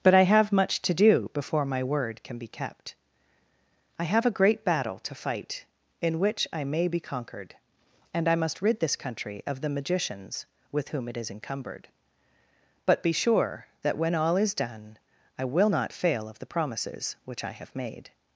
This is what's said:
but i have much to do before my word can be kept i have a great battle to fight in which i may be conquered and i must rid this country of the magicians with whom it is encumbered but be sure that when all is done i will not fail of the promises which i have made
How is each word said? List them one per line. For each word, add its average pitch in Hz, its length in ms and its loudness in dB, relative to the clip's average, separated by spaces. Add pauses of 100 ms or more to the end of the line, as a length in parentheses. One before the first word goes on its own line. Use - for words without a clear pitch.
but 185 100 8
i 185 100 10
have 208 280 6
much 196 320 2
to 180 100 0
do 160 400 6
before 143 320 -2
my 131 180 -2
word 127 400 -2
can 123 140 -10
be 117 100 -8
kept - 480 -10 (1040)
i 170 60 0
have 214 200 2
a 240 60 4
great 196 340 4
battle 127 380 0
to - 100 -10
fight - 520 -6 (360)
in 165 180 0
which 202 320 0
i 156 120 -4
may 156 240 0
be 165 120 -2
conquered 117 540 -8 (600)
and 165 140 0
i 165 80 4
must 165 280 -2
rid 220 160 2
this - 160 0
country 107 500 -8
of 135 160 -4
the 147 80 -2
magicians 139 800 -4 (240)
with 143 180 -4
whom 127 180 -4
it 120 100 -8
is 117 120 -8
encumbered 113 580 -10 (1000)
but - 160 4
be 165 80 2
sure 156 560 0 (160)
that - 140 0
when 165 180 0
all 165 220 2
is 202 180 0
done 110 420 -6 (400)
i 135 80 -2
will 165 240 2
not 139 240 0
fail 120 340 0
of 110 120 -16
the - 80 -10
promises - 680 -6 (100)
which - 180 -8
i 98 80 -6
have - 240 -14
made 127 340 -8 (260)